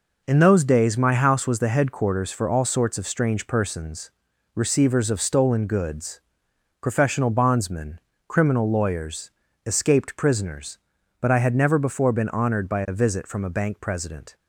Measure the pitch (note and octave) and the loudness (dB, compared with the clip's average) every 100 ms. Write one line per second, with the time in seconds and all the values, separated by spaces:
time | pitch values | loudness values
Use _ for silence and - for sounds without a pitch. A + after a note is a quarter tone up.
0 | _ _ - C#3+ F3 G3 C3+ B2 A2+ A2 | _ _ 0 6 6 6 4 4 4 2
1 | B2+ B2+ C#3 C3+ - A#2 A#2 C3 C#3 - | 2 4 2 2 0 -2 0 0 0 0
2 | G2+ F#2+ F#2+ - A2 A#2+ B2+ C3 A#2 - | -2 0 -4 -4 0 0 0 0 -2 -4
3 | F#2+ - A#2 G#2+ - A#2+ G2+ F2 D#2+ D#2 | -8 -2 -2 -2 -2 -2 -2 -6 -10 -12
4 | - _ _ _ _ - A2+ - C#3 B2+ | -16 _ _ _ _ -4 -2 2 4 2
5 | G#2+ G#2 - C#3 C3 A#2 G#2 G#2+ E2 D2+ | 0 -2 0 2 2 2 0 -2 -2 -6
6 | - - _ _ _ _ _ _ B2+ C3+ | -12 -16 _ _ _ _ _ _ -4 2
7 | C#3 - B2+ A2+ B2+ B2 F#2+ F2 D2+ E2 | 0 2 0 2 2 2 -2 -8 -10 -14
8 | _ _ _ - D#3 B2+ A2 A2 G2+ F2 | _ _ _ 0 2 2 0 0 0 -2
9 | D#2 D#2+ - _ _ _ - - - C#3 | -8 -12 -16 _ _ _ -6 -2 2 2
10 | - - D3+ A2+ F#2+ D2 D2 - _ _ | 2 -4 0 0 -4 -8 -16 -18 _ _
11 | _ _ B2 B2 B2 B2 C#3+ D#3 C3+ - | _ _ 0 2 2 2 2 2 0 0
12 | C3 A2+ A2 G#2+ A#2 A2 F#2+ G2+ G2 F#2+ | 0 2 -2 -2 0 -2 -2 -4 -4 0
13 | A#2 F#2+ - G#2+ F#2+ F2 G#2 G#2 - F2+ | 0 -2 -6 -6 -4 -4 -4 -6 -6 -6
14 | E2+ D#2 - _ | -8 -12 -16 _